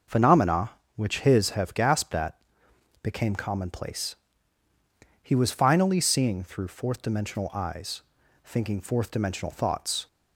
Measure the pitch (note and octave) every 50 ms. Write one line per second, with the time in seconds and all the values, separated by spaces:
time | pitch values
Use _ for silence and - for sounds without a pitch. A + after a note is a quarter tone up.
0 | _ _ - A#2 A#2 C3 F3 D#3+ G#2 E2 E2 E2+ G2+ - - _ _ _ _ -
1 | G#2+ G2+ - - - C#3 C3+ A2 F#2+ - - G#2+ F#2+ - - - A2+ C3+ D3+ -
2 | - _ - E2 D#2 E2+ - _ _ _ _ _ _ _ _ _ _ _ _ _
3 | - A2 - - A#2 A2 G2 - - A2 G2+ G2 F#2 F2 - - - - - -
4 | - - - _ _ _ _ _ _ _ _ _ _ _ _ _ _ _ _ _
5 | - _ _ _ _ - C#3+ B2+ B2 A#2 - - C3 C3 D#3 F3+ F#3+ F#3+ F#3+ F3+
6 | - - - C#3 C3 A#2+ G2 F#2 F2+ - - - F#2+ F2+ - - - B2 B2 -
7 | - A#2 A2 G#2+ G#2 - - G#2+ G2 - - G2+ F#2 E2+ D#2+ D#2 E2 - - -
8 | _ _ _ _ _ _ _ _ _ - - B2 G#2+ A2 G#2 G2 - - B2 A#2+
9 | A2 - - A2+ G#2 F#2+ F2+ - - D#2+ - - A2+ G2 - - _ - - -
10 | - _ _ _ _ _ _